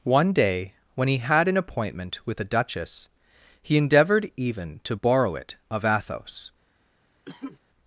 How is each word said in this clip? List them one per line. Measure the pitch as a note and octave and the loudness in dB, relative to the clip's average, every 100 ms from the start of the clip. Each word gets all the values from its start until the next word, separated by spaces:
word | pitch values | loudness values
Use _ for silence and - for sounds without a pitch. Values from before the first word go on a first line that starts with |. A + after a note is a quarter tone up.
One | B2+ C3 F3+ | 4 4 4
day, | F3+ G#2 F2+ F#2+ _ _ | 4 2 2 -6 _ _
when | - B2+ | -2 0
he | C3+ | 0
had | A#2+ D3+ E3+ | 2 2 4
an | F#3+ | 0
appointment | F3+ - G#2+ D#2 F2+ - | -2 -6 -6 -6 -10 -8
with | - A2 | -8 -6
a | G2+ | 0
duchess, | A#2 B2 F#2 D#2+ - - _ _ _ _ _ | 0 0 -6 -8 -10 -16 _ _ _ _ _
he | - D3+ | 0 2
endeavored | D3 D3 E3 G#3+ G#3 | 6 6 6 2 0
even | - B2 A2 E2+ D#2 | -4 -4 -4 -10 -10
to | - | -6
borrow | A2 A#2+ C3 A2+ D2 | -2 2 2 0 -4
it | - - _ | -10 -20 _
of | A2 | -2
Athos. | G#2+ G#2+ - C2 - - - _ _ _ _ _ _ _ - - C4 D3+ _ _ | 0 0 -2 -10 -10 -12 -12 _ _ _ _ _ _ _ -20 -14 -16 -16 _ _